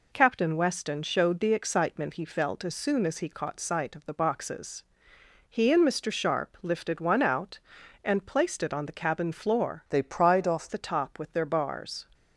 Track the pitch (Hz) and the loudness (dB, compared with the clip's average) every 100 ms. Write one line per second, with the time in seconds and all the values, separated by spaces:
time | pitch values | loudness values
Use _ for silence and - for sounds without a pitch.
0 | _ - 254 - 170 160 180 175 - 147 | _ 4 4 6 0 2 0 0 -6 -6
1 | 156 - 175 175 220 220 - 196 165 - | -2 2 2 2 2 0 0 0 0 -2
2 | 151 156 160 - 147 101 180 - - 285 | -8 -6 -6 -2 -2 -2 -8 -4 -2 0
3 | 170 - 160 - 147 - - 170 135 151 | 0 -2 -8 -6 -8 -6 -4 -2 -4 -8
4 | - 151 160 135 - - - - _ _ | -12 -2 -2 -2 -8 -10 -10 -16 _ _
5 | _ - - _ _ - 226 339 311 - | _ -20 -20 _ _ 2 4 6 4 2
6 | 226 - 180 131 147 - 175 170 - 160 | -4 -2 0 0 -4 -10 -4 -4 -2 -4
7 | 165 214 226 131 196 - _ - - - | 0 2 2 0 -4 -16 _ -20 -20 -10
8 | - 202 - 262 349 - 151 143 147 - | -2 -2 0 0 0 -2 -4 -4 -6 -4
9 | 165 160 170 160 208 233 151 - _ 143 | -2 -2 -4 -2 -2 0 0 -6 _ 0
10 | 135 - 175 185 180 165 - - - 160 | 0 4 6 6 2 -2 -4 -10 -4 -2
11 | 135 - 151 170 156 160 139 64 - - | -4 -8 -6 -4 0 0 0 -6 -10 -12
12 | - _ _ | -14 _ _